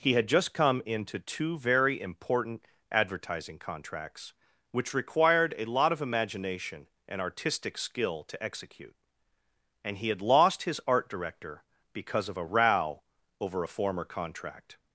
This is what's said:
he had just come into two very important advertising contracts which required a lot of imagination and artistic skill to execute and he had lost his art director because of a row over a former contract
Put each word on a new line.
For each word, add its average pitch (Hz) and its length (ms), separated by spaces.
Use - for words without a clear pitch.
he 131 120
had 117 120
just 151 300
come 131 280
into 107 360
two 160 400
very 131 420
important 117 640
advertising 87 680
contracts 78 760
which 127 240
required 160 640
a 110 60
lot 131 260
of 151 100
imagination 95 880
and 95 140
artistic - 560
skill 87 460
to - 200
execute - 520
and 101 160
he 110 100
had 104 100
lost 139 440
his - 240
art 123 200
director 82 580
because 104 360
of 92 100
a 85 80
row 95 580
over 90 220
a 82 40
former 95 380
contract - 720